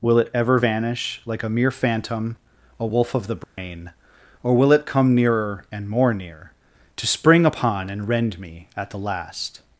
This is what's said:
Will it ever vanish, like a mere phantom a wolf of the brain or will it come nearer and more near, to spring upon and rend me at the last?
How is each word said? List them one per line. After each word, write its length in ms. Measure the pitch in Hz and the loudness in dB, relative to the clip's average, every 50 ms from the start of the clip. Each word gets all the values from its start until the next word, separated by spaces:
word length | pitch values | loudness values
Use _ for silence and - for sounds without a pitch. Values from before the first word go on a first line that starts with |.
Will 160 | - 117 117 | 4 4 4
it 140 | 117 113 - - | 4 2 2 -2
ever 260 | 120 120 120 127 | -2 2 2 4
vanish, 640 | 120 120 113 110 113 113 117 120 120 - - - - _ | 4 4 2 0 0 -2 -4 -4 -6 -8 -10 -10 -12 _
like 180 | 113 113 110 - | -8 -6 -6 -4
a 60 | 110 | -2
mere 220 | 110 117 123 131 | 0 0 0 0
phantom 640 | - - - 120 113 113 113 - 117 110 110 113 117 _ _ _ _ _ _ _ _ - | 0 0 -2 0 0 -2 -4 -6 -6 -6 -6 -6 -8 _ _ _ _ _ _ _ _ -8
a 80 | 117 | -6
wolf 300 | 110 107 120 120 - - | 0 2 0 0 2 0
of 120 | 123 101 | -4 -2
the 80 | 101 110 | -4 -8
brain 540 | 85 - _ _ - 92 90 87 85 85 87 - _ _ _ _ _ _ _ _ _ | -8 -8 _ _ -14 -12 -12 -12 -14 -14 -16 -18 _ _ _ _ _ _ _ _ _
or 120 | - 123 123 | 0 2 4
will 160 | 120 135 139 | 4 6 6
it 140 | 147 151 147 | 4 4 2
come 300 | - - 135 135 131 123 | 0 0 2 4 4 4
nearer 500 | 123 120 120 117 110 107 104 101 - - _ | 4 4 2 2 0 -2 -4 -8 -10 -12 _
and 180 | 107 104 101 101 | -10 -10 -8 -4
more 240 | 107 120 131 123 | 0 2 2 2
near, 380 | 110 98 92 87 80 78 - - _ _ _ _ _ _ _ _ _ | 2 -2 -8 -12 -16 -18 -20 -20 _ _ _ _ _ _ _ _ _
to 100 | - - | -8 -4
spring 400 | - - - - 156 165 170 170 | -4 -4 4 6 6 6 8 6
upon 440 | 156 - - - 117 104 95 95 95 | 4 2 2 -2 -2 0 -2 -6 -6
and 200 | 98 104 101 104 | -6 -6 -2 -2
rend 280 | 120 117 117 113 95 | 0 0 0 -2 -4
me 300 | 87 95 82 82 82 85 _ _ | -6 -14 -14 -16 -18 -20 _ _
at 140 | 101 98 - | -10 -10 -8
the 100 | - 101 | -8 -8
last? 600 | 101 104 95 90 85 82 - - - - - - _ _ _ | -6 -4 -6 -6 -8 -12 -12 -12 -12 -12 -12 -16 _ _ _